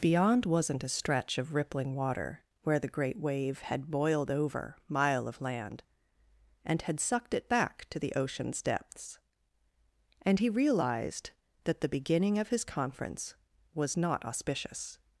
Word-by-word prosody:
Beyond 190 +8 +6
wasn't 160 -5 +2
a 130 - -4
stretch 130 -1 +1
of 130 +5 -3
rippling 140 -2 -1
water 135 +3 -3 0.2
where 155 -1 +4
the 140 - -3
great 135 -2 -2
wave 135 -2 -1
had 135 +5 -4
boiled 145 -1 +2
over 145 +1 -2
mile 140 -4 +3
of 115 - -9
land 120 -6 -5 0.8
and 165 +1 +1
had 160 -3 -3
sucked 240 +9 +1
it - - -3
back 240 -1 +2
to 160 - -4
the 145 -2 -2
ocean's 130 - -2
depths. - - -4 1.0
And 195 0 +5
he 240 +3 +4
realized 220 - +1 0.3
that 165 - 0
the 155 - +1
beginning 170 +9 +3
of 215 0 -1
his 235 -2 +2
conference 135 - -5 0.4
was 145 -3 0
not 170 -1 +1
auspicious. - - -4
150 Hz, 150 wpm, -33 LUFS, 135-170 Hz, 1.0 s, Beyond